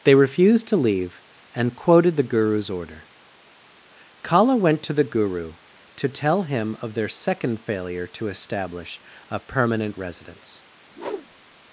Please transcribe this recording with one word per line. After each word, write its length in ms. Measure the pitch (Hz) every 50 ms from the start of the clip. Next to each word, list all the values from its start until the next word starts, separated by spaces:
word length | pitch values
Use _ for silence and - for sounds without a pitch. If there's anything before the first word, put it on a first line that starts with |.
| _
They 120 | 147 139
refused 520 | 135 139 131 - - 180 202 233 226 226 -
to 80 | 220
leave 460 | 175 131 113 101 92 90 87 - - - - - - - - -
and 220 | 123 120 123 123
quoted 400 | - - 175 170 170 170 180 165
the 80 | 147 131
Guru's 460 | 117 123 113 110 107 107 107 101 107
order. 380 | 98 90 85 80 80 82 - - - - - - - _ _ - - - - - - - - - - - - - - - -
Kala 320 | - 160 180 214 262 262
went 260 | 233 190 160 151 151 -
to 100 | - 151
the 100 | 147 143
Guru 520 | 123 - 113 104 98 90 87 82 80 85 - - - - - - - -
to 140 | - - 131
tell 340 | 131 - 143 151 165 202 190
him 320 | 139 139 117 107 107 110 -
of 140 | - 113 104
their 140 | 113 107 101
second 500 | - - - 190 185 - - 131 113 107
failure 480 | - - 107 95 90 90 90 90 90
to 200 | 87 - - 113
establish 760 | 104 92 - - - 113 101 95 87 85 87 85 - - - - - - - - -
a 100 | 110 101
permanent 560 | - - - 135 123 117 113 113 107 107 98
residence. 680 | 95 92 90 85 - 80 78 85 - - - - - - - - - - - - - 349 - 415 349 277 - - - - - - _ _ -